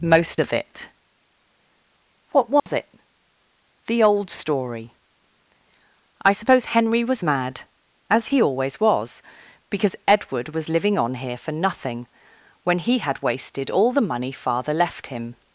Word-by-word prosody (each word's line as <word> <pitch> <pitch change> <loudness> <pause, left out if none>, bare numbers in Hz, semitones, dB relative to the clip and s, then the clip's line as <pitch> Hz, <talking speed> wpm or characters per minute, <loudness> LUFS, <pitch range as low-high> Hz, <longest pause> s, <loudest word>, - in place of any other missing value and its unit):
"Most 165 0 +4
of - - 0
it." - - -5 1.4
"What 265 -4 +4
was 290 +3 +2
it?" - - -2 1.0
"The 230 0 +1
old 205 -3 +4
story." 120 -8 -3 1.3
"I 195 - +7
suppose 240 +5 +4
Henry 230 0 +2
was 255 -3 0
mad, 130 -6 -1 0.5
as 225 +1 +4
he 275 -3 +3
always 135 -3 0
was, 220 0 +1 0.5
because 200 -1 0
Edward 150 -9 +2
was 160 0 -4
living 195 +5 +1
on 120 +2 0
here 125 -1 -6
for 155 - -7
nothing, 135 -8 -3 0.6
when 175 0 +2
he 245 +7 +1
had 140 - -4
wasted 130 +2 -2
all 230 +6 +3
the 280 - +3
money 130 - -3
father 125 +3 -2
left 175 +1 -1
him." 120 -2 -9
165 Hz, 140 wpm, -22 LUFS, -, 1.4 s, I